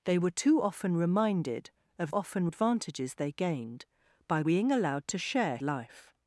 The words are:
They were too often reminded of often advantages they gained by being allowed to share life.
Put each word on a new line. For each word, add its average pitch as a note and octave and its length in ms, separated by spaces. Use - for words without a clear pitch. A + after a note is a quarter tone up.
They F3+ 120
were F3 140
too D4 300
often F#3 340
reminded F3 720
of D#3+ 140
often F#3 340
advantages E3+ 680
they D3 180
gained B2+ 540
by D#3 180
being F#3 280
allowed D3+ 360
to F#3+ 100
share E3+ 420
life. C3+ 540